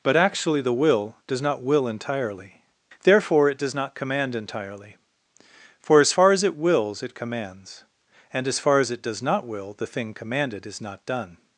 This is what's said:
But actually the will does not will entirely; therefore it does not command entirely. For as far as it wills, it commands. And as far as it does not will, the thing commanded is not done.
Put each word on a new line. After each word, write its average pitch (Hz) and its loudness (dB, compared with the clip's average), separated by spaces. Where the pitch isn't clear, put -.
But 135 2
actually 170 2
the 123 0
will 120 2
does 131 -4
not 139 -2
will 135 0
entirely; 107 -6
therefore 170 6
it 139 -4
does 135 -4
not 139 -6
command 135 -4
entirely. 104 -10
For 151 8
as 139 4
far 190 6
as 196 2
it 170 0
wills, 135 0
it 120 -12
commands. 101 -10
And 131 -4
as 127 -4
far 139 4
as 120 0
it 120 -8
does 110 -6
not 160 -2
will, 104 -10
the 110 -6
thing 110 -8
commanded 113 -6
is 104 -14
not 101 -12
done. 107 -8